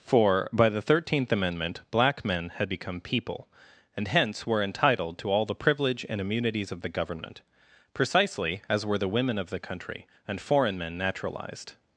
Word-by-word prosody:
For, 100 -7 +4
by 115 0 +6
the 105 0 -3
thirteenth 150 -1 +2
amendment, 90 -5 -1
black 125 +5 +3
men 85 -1 -1
had 105 - -2
become 95 -1 -6
people, 120 +5 -4 0.5
and 100 0 -4
hence 105 +2 +2
were 110 -3 +1
entitled 90 -3 +2
to 105 - -5
all 105 +2 +3
the - - -4
privilege 140 -5 +1
and 105 -3 -4
immunities 110 -1 -2
of 85 -2 -8
the 90 - -5
government, 85 0 -6 0.5
precisely 180 - +2
as 105 0 +1
were 105 -1 +1
the 100 -1 -1
women 120 +1 0
of 95 -4 -4
the - - -5
country, - - -10 0.2
and - - -5
foreign 135 -10 +2
men 85 0 -6
naturalized. 95 0 -5
105 Hz, 175 wpm, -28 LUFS, 95-120 Hz, 0.5 s, by